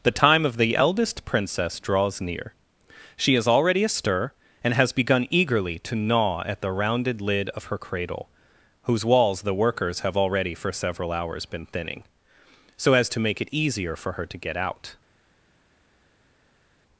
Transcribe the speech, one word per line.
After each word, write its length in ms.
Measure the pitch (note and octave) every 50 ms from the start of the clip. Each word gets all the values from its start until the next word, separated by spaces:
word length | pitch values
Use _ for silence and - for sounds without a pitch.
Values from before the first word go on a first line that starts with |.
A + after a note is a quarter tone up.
| _
The 80 | A#2+
time 360 | - - D3 D3 D#3 D#3+ D#3+
of 100 | C#3 A#2
the 180 | A2+ A#2 A2+ A2+
eldest 500 | - C3 D#3+ F#3+ G#3+ A#3 - - - -
princess 540 | - - A2+ G2+ F2 - - F2+ E2+ - -
draws 400 | - - G2 F#2+ G2 G2+ F#2+ -
near; 360 | F#2+ F2 E2+ - - - _ _ _ _ _ _ _ _ - - - - _
she 200 | - - - C3
is 120 | B2 G#2+
already 360 | A#2 A#2 C3+ D#3 F3+ F3+ F#3+ G#3
astir, 500 | G#3+ - - - G#2+ F#2+ F2+ A2 C#3 _ _ _ _ _ _ -
and 100 | A#2+ B2
has 180 | B2 C3 A#2
begun 360 | - C3+ B2 A#2 C3+ B2 B2 -
eagerly 480 | D#3 F3 F3+ C#3 B2 G#2+ F#2+ F2 F2
to 180 | A2 - - A#2+
gnaw 460 | A2 G#2+ G#2+ A#2 A#2 A2 G2 E2+ E2+ F2+
at 140 | - G2+ -
the 100 | - G2
rounded 500 | F#2+ F#2+ G#2 G#2+ A#2 B2 B2 B2+ A#2+ G#2+
lid 280 | G2+ G2+ G2+ G2+ G2 -
of 160 | - G#2+ -
her 120 | - G#2
cradle, 540 | - - - - F2+ F2 F2 F#2 - - _ _ _ _ _ _ _ _ _ _ _ _
whose 200 | - A#2 A2 G#2+
walls 380 | A2+ B2 B2+ A#2 G#2 G2 F2+
the 120 | F#2+ G2+ F#2+
workers 460 | F#2+ A2 A#2 A2+ - G2 F2 E2+ -
have 160 | - G2 F2
already 400 | G2+ G2 F#2 F#2+ F#2+ F#2 F2+ E2
for 160 | - - G2+
several 400 | F2 - - F2+ E2+ - F2+ E2+
hours 340 | E2+ E2+ F2 E2 - D#2+ -
been 200 | - F2 E2+ E2
thinning, 400 | - - F2+ E2 D#2+ - - - _ _ _ _ _ _ _ _ _ - _ _ _ _
so 160 | - - C#3+ C3
as 160 | B2 A#2+ -
to 100 | - A#2+
make 220 | A2 G#2+ G2 -
it 80 | G#2+ -
easier 460 | - D3+ D#3 D3 A#2+ G#2 F2+ E2 D#2+
for 160 | - - G2 F#2
her 120 | - E2+
to 120 | E2 -
get 180 | F2 - E2+ D#2
out. 400 | F2 F#2 F2+ - _ - - - _ _ _ _ _ _ _ _ _ _ _ _ _ _ _ _ _ _ _ _ _ _ _ _ _ _ _ _ _ _ _ _ _ _ _ _ _ _ _ _